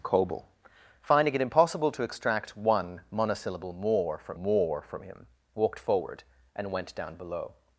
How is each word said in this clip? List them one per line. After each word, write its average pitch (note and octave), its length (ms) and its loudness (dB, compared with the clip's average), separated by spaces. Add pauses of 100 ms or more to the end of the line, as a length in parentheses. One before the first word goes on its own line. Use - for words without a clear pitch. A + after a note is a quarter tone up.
Coble, - 460 0 (520)
finding D3 320 4
it C3 80 0
impossible D3+ 500 4
to B2+ 120 -4
extract - 540 -4
one G2 440 0 (100)
monosyllable G2 640 -2
more F2+ 440 0
from D#2+ 220 -12
more F2 460 2
from - 240 -12
him, - 240 -16 (280)
walked G#2+ 240 0
forward, F2 440 -2 (320)
and G2+ 160 -6
went F#2 240 -6
down D#2+ 200 -8
below. F2 380 -8 (260)